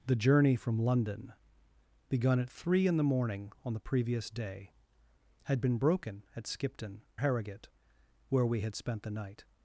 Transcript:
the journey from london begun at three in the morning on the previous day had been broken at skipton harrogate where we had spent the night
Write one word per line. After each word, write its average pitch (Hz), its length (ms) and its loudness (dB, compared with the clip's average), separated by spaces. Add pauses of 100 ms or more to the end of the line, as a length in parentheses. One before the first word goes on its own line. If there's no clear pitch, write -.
the 127 80 2
journey 135 400 6
from 113 220 -2
london 113 560 0 (760)
begun 127 300 2
at 123 100 -4
three 185 360 0
in 175 120 2
the 151 60 2
morning 117 480 0 (140)
on 123 80 -4
the 110 60 -4
previous 120 500 -2
day 98 440 -10 (680)
had 135 160 0
been 123 180 0
broken 127 460 -2 (120)
at 117 100 -10
skipton 107 560 -8 (140)
harrogate 113 520 -4 (600)
where 127 180 2
we 117 140 0
had 104 160 -6
spent 113 280 -8
the 110 60 -8
night 104 360 -10 (180)